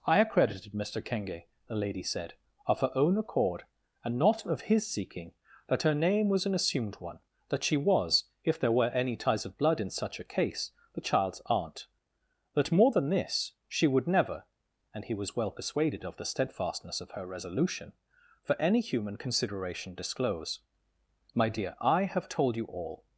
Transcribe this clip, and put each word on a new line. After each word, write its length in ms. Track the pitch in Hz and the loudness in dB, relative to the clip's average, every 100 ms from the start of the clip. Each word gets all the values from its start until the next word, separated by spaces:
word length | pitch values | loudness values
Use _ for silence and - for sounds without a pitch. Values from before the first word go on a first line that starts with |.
I 120 | - 170 | 4 4
accredited 560 | 220 180 123 95 101 | 4 4 4 0 -8
Mister 260 | 104 104 110 | -6 -4 -6
Kenge. 420 | - 113 95 85 - _ _ | -4 -4 -4 -8 -12 _ _
The 80 | |
lady 280 | 107 104 92 | -2 -2 -2
said, 300 | - - 85 - _ _ | -4 -6 -6 -12 _ _
of 160 | - 110 | 0 2
her 80 | 131 | 2
own 220 | 131 156 202 | 4 4 4
accord 460 | 214 - 101 87 - _ _ _ | 0 2 2 0 -12 _ _ _
and 160 | 120 120 | -4 4
not 260 | 170 226 | 4 4
of 160 | - 143 | -2 -4
his 240 | - 220 | 2 2
seeking, 460 | - - 92 - 85 _ _ - - | 2 -6 -6 -8 -12 _ _ -20 -2
that 140 | 127 | 0
her 120 | 160 | 2
name 320 | 147 170 208 208 | 2 2 4 4
was 180 | 190 | 2
an 80 | 196 | 2
assumed 420 | 190 - 139 107 | 0 0 0 -2
one. 240 | - 87 82 _ _ _ | -4 -10 -12 _ _ _
That 140 | - | -4
she 140 | - 147 | 0 2
was, 480 | 160 165 87 - - _ | 4 4 4 0 0 _
if 160 | - - | -2 2
there 140 | 120 | 4
were 160 | 117 120 | 4 4
any 260 | 123 127 | 2 0
ties 300 | 113 - 110 | 0 0 0
of 120 | 98 - | -2 0
blood 220 | 147 151 | 0 2
in 100 | 95 | -2
such 300 | - 104 - | -4 -6 -8
a 60 | |
case, 460 | - - 127 - - _ _ | -6 -2 -2 -2 -10 _ _
the 60 | - | -10
child's 420 | - 110 95 - | 0 2 2 -4
aunt. 420 | - 113 82 - - _ _ _ _ _ _ | 0 0 0 -10 -18 _ _ _ _ _ _
That 160 | - 135 | -2 2
more 200 | 170 254 | 6 6
than 200 | 220 143 | 4 0
this 420 | 180 - - - _ _ | -2 -2 -6 -6 _ _
she 200 | - 156 | 0 2
would 200 | 131 127 | 2 2
never 380 | 185 127 80 - _ _ _ _ | 0 0 -6 -12 _ _ _ _
(and 100 | 110 | -12
he 100 | - | -6
was 220 | 104 101 120 | -6 -4 -2
well 140 | 104 | -4
persuaded 540 | - - - 156 101 | -4 -6 -2 -2 -2
of 120 | 92 - | -10 -8
the 80 | |
steadfastness 760 | - - 131 - 87 - - - | -8 -4 -4 -2 -4 -4 -10 -10
of 100 | 90 | -10
her 160 | - 92 | -10 -8
resolution) 680 | 92 90 92 180 - 80 _ _ _ _ _ | -8 -6 0 0 -2 -12 _ _ _ _ _
for 140 | - 139 | -4 0
any 220 | 160 233 | 2 2
human 360 | 220 123 104 101 | 0 -2 -2 -6
consideration 800 | 123 - 113 101 92 87 95 | -4 -2 -2 -4 -6 -6 -10
disclose. 680 | 90 - - 127 85 78 - _ _ _ _ _ _ _ | -10 -10 -2 -2 -2 -6 -12 _ _ _ _ _ _ _
My 140 | 120 113 | 0 0
dear, 260 | 107 92 - | 0 -6 0
I 240 | 120 170 | 2 2
have 240 | 196 180 - | 0 -4 -4
told 260 | - 135 | 0 0
you 120 | 117 113 | 0 -6
all." 360 | 90 80 80 _ | -8 -8 -10 _